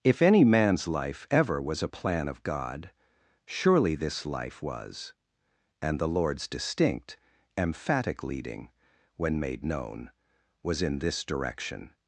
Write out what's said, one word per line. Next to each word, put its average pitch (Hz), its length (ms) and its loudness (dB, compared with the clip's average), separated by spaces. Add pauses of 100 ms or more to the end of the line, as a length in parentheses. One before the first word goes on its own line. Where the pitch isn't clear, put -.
If 127 180 4
any 190 220 8
man's 110 440 6
life 71 420 -4
ever 131 320 2
was 76 220 -4
a - 40 -2
plan 82 440 -2
of 65 160 -10
God, 71 460 -6 (540)
surely 143 500 4
this 76 300 -4
life 65 380 -8
was; 57 500 -10 (680)
and 76 180 -2
the 80 80 0
Lord's 82 400 -2
distinct, - 720 -4 (400)
emphatic 92 680 -2
leading, 65 460 -8 (480)
when 78 240 0
made 65 240 -6
known, 60 460 -6 (520)
was 85 180 -2
in 73 180 0
this 82 260 -4
direction. 62 680 -6 (160)